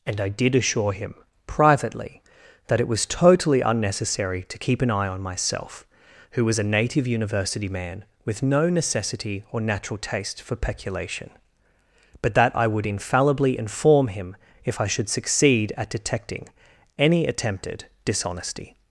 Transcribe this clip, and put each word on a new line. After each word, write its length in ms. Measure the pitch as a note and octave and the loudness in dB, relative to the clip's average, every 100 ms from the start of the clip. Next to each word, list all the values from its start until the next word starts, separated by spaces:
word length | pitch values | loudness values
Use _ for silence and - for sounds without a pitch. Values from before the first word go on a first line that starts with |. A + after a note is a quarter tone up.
And 140 | - G#2+ | -6 -4
I 100 | G2+ | -4
did 260 | G#2 B2 | 0 2
assure 380 | C3 - B2 G#2 | 2 2 0 -2
him, 220 | G2 G2+ - _ _ - | -4 -10 -14 _ _ -8
privately, 720 | - D3+ C#3+ A2+ A2+ - - _ _ - _ - | 4 6 6 0 -8 -14 -16 _ _ -20 _ -2
that 120 | A#2 | 0
it 80 | B2 | 0
was 180 | A2 | -2
totally 560 | - - F3 F3+ D#3+ C3+ | -2 4 6 6 4 2
unnecessary 800 | A#2 A#2 G#2 - A2 - F#2+ F#2 - | 2 2 0 -2 -4 -4 -4 -4 -8
to 80 | - | -6
keep 240 | - B2 | -2 0
an 100 | B2+ | 2
eye 160 | G2+ G2 | 2 0
on 140 | F#2+ | -4
myself, 640 | F#2+ F2+ - - - - _ _ _ - - | -6 -4 -4 -4 -8 -16 _ _ _ -20 -8
who 140 | - | 0
was 120 | A2+ A2 | 0 2
a 60 | |
native 440 | G#2 G#2+ A#2+ D#3 B2 | 2 2 2 0 0
University 640 | A2+ G#2+ G#2+ F#2+ G#2+ G2+ | -2 0 -2 -2 -4 -6
man 360 | F#2 F2 G2 - _ | -6 -8 -10 -16 _
with 180 | - G#2 | -8 -2
no 260 | C3+ C#3 E3 | 0 2 2
necessity 760 | F3 - A2+ - - G#2+ G2 - | 0 0 -2 -4 -6 -6 -8 -6
or 100 | A#2+ | -4
natural 360 | A2 G2+ - G#2+ | -2 -2 -4 -8
taste 440 | - G#2+ G2+ - | -6 -6 -6 -12
for 140 | - | -8
peculation, 720 | B2 - G2+ - F#2 F2 - - _ _ _ _ _ _ _ _ - | -4 -4 -4 -8 -6 -6 -10 -12 _ _ _ _ _ _ _ _ -6
but 140 | B2 | 0
that 200 | G#2 A#2+ | 4 4
I 120 | - A#2 | 4 0
would 200 | G#2+ G#2 | 0 -2
infallibly 720 | G2+ - B2+ C#3+ C#3 C3+ B2+ | -4 0 2 4 4 0 0
inform 500 | A2 - D#3 D3 C3 | -6 2 6 6 6
him 280 | G2+ F2+ F#2+ _ _ | -4 -10 -14 _ _
if 160 | - - | -6 -2
I 80 | G#2 | -2
should 220 | - G#2 | -2 -2
succeed 640 | - - - D3 A#2+ G#2+ | -4 -2 4 4 4 0
at 140 | - A2 | -6 -6
detecting 580 | - - A#2+ - F#2 - _ _ _ _ - | -6 -4 -6 -6 -12 -12 _ _ _ _ 2
any 280 | D3 E3+ | 4 4
attempted 600 | D3 - A2+ F#2+ F2 F2 - _ | 0 -2 -4 -4 -8 -12 -16 _
dishonesty. 680 | - G#2 F#2 F2 - - - _ _ | -4 -2 -4 -6 -10 -12 -14 _ _